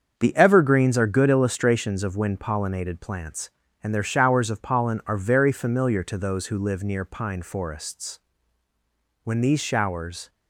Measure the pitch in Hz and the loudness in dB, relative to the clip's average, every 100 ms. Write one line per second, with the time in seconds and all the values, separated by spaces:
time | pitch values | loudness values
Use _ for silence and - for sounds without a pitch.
0 | _ _ 120 - 190 196 139 135 131 123 | _ _ 0 6 6 8 6 4 4 2
1 | 110 127 139 135 123 - 123 117 107 98 | 2 4 4 4 2 2 2 2 0 -4
2 | 98 95 104 95 - 104 98 92 90 87 | -4 -2 -2 -4 -4 -2 -2 -4 -6 -8
3 | - 95 80 - - _ _ _ 107 107 | -8 -8 -8 -12 -16 _ _ _ -4 -4
4 | 101 143 131 127 113 107 - 123 120 110 | -2 2 4 4 0 -6 -2 -2 0 -4
5 | - 107 95 131 139 127 123 123 131 104 | -4 -4 2 4 4 0 -4 -2 0 -2
6 | 87 101 98 95 - 104 101 95 101 98 | -4 -6 -4 -4 -4 -4 -2 -2 -4 -6
7 | 92 - 110 92 85 101 85 73 - - | -6 -8 -6 -6 -8 -8 -8 -8 -14 -12
8 | - - _ _ _ _ _ _ _ _ | -14 -14 _ _ _ _ _ _ _ _
9 | _ _ 113 113 127 147 - 120 98 87 | _ _ -4 0 2 0 0 0 0 -4
10 | 85 85 - _ | -8 -12 -18 _